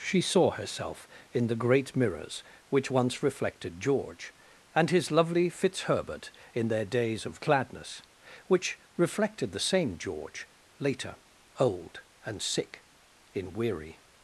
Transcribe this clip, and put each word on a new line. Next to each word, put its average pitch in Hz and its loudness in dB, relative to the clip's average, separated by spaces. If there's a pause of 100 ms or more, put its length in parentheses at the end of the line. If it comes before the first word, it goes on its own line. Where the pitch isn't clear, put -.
She - 2
saw 165 6
herself 87 -8 (240)
in 120 2
the 117 2
great 123 2
mirrors 92 -2 (260)
which 139 0
once 123 2
reflected 101 -4
George 101 -2 (400)
and 160 4
his 170 2
lovely 170 4
Fitzherbert 120 -2 (220)
in 113 0
their 110 0
days 113 0
of - -10
gladness 127 0 (460)
which - 2 (180)
reflected 175 0
the 95 -6
same 147 2
George - -8 (300)
later, - -4 (440)
old, 92 0 (240)
and 101 -8
sick, - -6 (480)
in 92 -6
weary. 90 -4 (240)